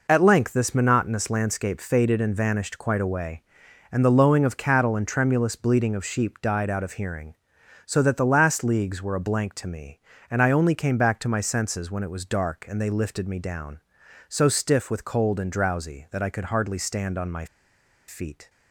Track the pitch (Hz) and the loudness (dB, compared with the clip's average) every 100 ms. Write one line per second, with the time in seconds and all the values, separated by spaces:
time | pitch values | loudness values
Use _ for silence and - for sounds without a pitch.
0 | - 156 190 190 110 127 120 131 123 123 | 4 6 8 6 4 -2 0 2 4 4
1 | - 110 - 113 110 - 104 90 - 127 | 2 -4 -2 -2 -2 -2 -4 -4 0 2
2 | 117 113 107 104 110 107 98 - - 104 | 2 2 0 0 0 -2 -4 -6 -2 -2
3 | 95 92 82 80 _ _ - - _ 120 | -2 -4 -6 -10 _ _ -20 -20 _ 2
4 | 127 123 139 147 139 - - 131 120 107 | 4 6 6 6 2 -2 0 2 2 0
5 | 104 - 131 127 117 - 120 123 113 104 | -2 0 2 2 0 -2 2 2 2 -4
6 | - - 110 _ 113 104 104 98 95 - | -4 -2 -4 _ -2 -2 -2 -4 -6 -6
7 | 95 80 78 - _ _ _ - - 151 | -6 -6 -12 -18 _ _ _ -20 -2 2
8 | 139 131 127 139 160 - 120 113 98 92 | 2 2 2 4 4 2 0 0 -2 -4
9 | 98 95 90 107 104 - 95 82 71 71 | -4 -4 -2 -2 -2 -6 -10 -10 -12 -20
10 | _ - _ 120 127 143 170 156 147 123 | _ -20 _ 2 4 4 2 2 0 2
11 | 117 107 120 107 101 120 110 92 85 101 | 2 2 -2 -2 -2 -2 -4 -6 -6 -6
12 | 95 92 90 104 90 76 - 104 107 104 | -6 -8 -4 -2 -2 -4 -8 -4 -2 0
13 | 107 - 95 92 90 85 76 73 _ _ | -2 -4 -6 -6 -6 -8 -10 -14 _ _
14 | - - _ - 147 - - 139 - 110 | -20 -20 _ 2 2 2 0 0 0 -8
15 | - 120 107 98 92 95 95 87 78 69 | -4 0 0 0 -4 0 0 -2 -6 -14
16 | 76 98 98 107 92 113 101 95 - 107 | -10 -4 -4 -4 -2 -2 -2 -4 -6 -4
17 | 98 90 90 82 80 _ _ _ _ _ | -4 -4 -6 -8 -10 _ _ _ _ _
18 | - - 85 69 - _ _ | -20 -12 -12 -12 -20 _ _